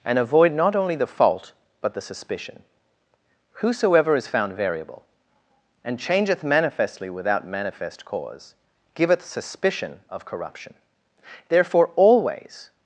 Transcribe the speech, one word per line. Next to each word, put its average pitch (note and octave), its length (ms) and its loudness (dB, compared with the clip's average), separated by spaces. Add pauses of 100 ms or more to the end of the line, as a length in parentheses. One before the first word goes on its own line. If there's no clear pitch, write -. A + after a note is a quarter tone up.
And A#2+ 140 0
avoid D3+ 340 4
not E3 240 0
only F#3+ 200 -2
the B2+ 120 -2
fault, - 460 2 (280)
but G#2 120 -4
the G2 80 -6
suspicion. - 580 -12 (920)
Whosoever F3 640 2
is B2 120 -2
found G#2 260 -2
variable, E2+ 500 -6 (800)
and A#2+ 160 -6
changeth F#3+ 440 -2
manifestly C#3+ 680 -6
without F#2 360 -4
manifest F#2+ 600 -10
cause, C2+ 500 -12 (400)
giveth E3+ 280 0
suspicion - 680 -6 (180)
of F#2 140 -12
corruption. - 480 -12 (760)
Therefore F3 460 4
always F#3+ 760 4 (140)